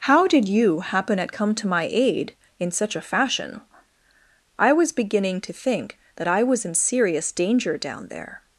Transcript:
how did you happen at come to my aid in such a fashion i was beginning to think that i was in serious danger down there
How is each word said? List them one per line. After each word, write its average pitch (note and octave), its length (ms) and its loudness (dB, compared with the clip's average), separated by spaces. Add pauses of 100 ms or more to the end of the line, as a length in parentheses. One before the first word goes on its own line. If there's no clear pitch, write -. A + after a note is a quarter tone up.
how D#4 200 6
did A#3 240 4
you G3+ 300 4
happen F#3+ 400 -2
at F3+ 120 -4
come G#3+ 260 -2
to G#3+ 120 -4
my E3+ 240 0
aid - 420 0 (240)
in F3 140 -4
such - 240 -4
a D#3 60 -4
fashion - 580 -4 (1000)
i A#3 140 6
was D#4+ 220 2
beginning G3 480 0
to - 100 -12
think G#3 460 -4 (180)
that E3+ 120 -4
i F#3 140 2
was B3 220 2
in E3+ 100 -8
serious F#3 600 0
danger F#3 420 0
down - 320 -10
there - 340 -12 (160)